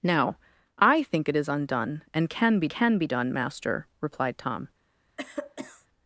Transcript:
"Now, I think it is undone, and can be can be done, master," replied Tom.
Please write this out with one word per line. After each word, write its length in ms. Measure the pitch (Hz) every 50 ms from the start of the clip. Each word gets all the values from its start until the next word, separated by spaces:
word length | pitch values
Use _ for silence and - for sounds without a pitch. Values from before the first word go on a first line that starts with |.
| -
"Now, 340 | 175 175 151 123 165 - - _ _ _ _ _ _ _ -
I 240 | 202 233 294 320 277
think 260 | _ - 156 151 -
it 60 | 147
is 120 | 151 147
undone, 560 | 151 143 147 147 139 135 120 113 120 151 156 - _
and 160 | - 156 165
can 300 | 160 - - 233 233 220
be 100 | 196 165
can 300 | 151 - - 233 233 226
be 100 | 190 160
done, 280 | - 127 123 123 127 131
master," 540 | 135 123 135 - - - - - - 160 _ _ _
replied 380 | - 147 - - 131 127 117
Tom. 320 | - - 131 113 80 - - _ _ _ _ _ _ _ _ _ - 269 - - - 285 - _ - - - - - _ _ _ _ _